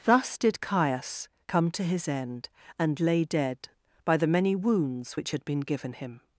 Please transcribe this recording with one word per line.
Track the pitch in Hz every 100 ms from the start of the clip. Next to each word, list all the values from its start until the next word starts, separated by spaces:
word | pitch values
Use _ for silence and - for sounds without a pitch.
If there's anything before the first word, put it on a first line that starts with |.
Thus | - 247 - -
did | 226 -
Caius | - 190 151 127 - - - _ -
come | 175 170
to | 170
his | 180 180 -
end, | 139 123 123 - _ - -
and | 160 147
lay | 170 170
dead, | 160 160 135 127 - _ _ _
by | - 160
the | 160
many | 175 190 190
wounds | 214 214 139 127 123
which | - -
had | 139
been | - 147
given | 139 143 127
him. | 120 131 117 _